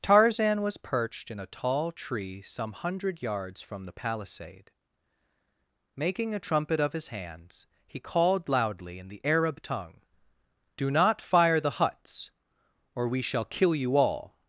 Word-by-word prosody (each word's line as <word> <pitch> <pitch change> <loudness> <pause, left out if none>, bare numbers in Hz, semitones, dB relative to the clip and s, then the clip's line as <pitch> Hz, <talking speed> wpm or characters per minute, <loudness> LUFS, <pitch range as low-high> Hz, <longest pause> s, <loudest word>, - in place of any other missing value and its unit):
Tarzan 215 0 +6
was 205 0 -1
perched 120 -4 -3
in 110 -3 -9
a 95 - -7
tall 140 - -2
tree 100 - -7
some 110 +2 -6
hundred 180 - -4
yards 95 -5 -4
from 100 -2 -10
the 90 - -11
palisade. 110 +1 -7 1.2
Making 190 +9 -1
a 205 - -2
trumpet 155 -2 0
of 145 -1 +1
his 160 -1 -4
hands, 85 -5 -9 0.2
he - - -10
called 175 0 +2
loudly 105 -9 0
in 95 +1 -14
the 100 0 -14
Arab 160 +1 +2
tongue: 85 -4 -7 0.7
"Do 135 0 -1
not 185 +9 +5
fire 170 -4 +5
the 145 -2 0
huts, - - -2 0.6
or 120 0 0
we 130 +2 -1
shall 125 -3 0
kill 175 +3 +2
you 135 0 +1
all! 140 - +1
140 Hz, 155 wpm, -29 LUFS, 105-170 Hz, 1.2 s, Tarzan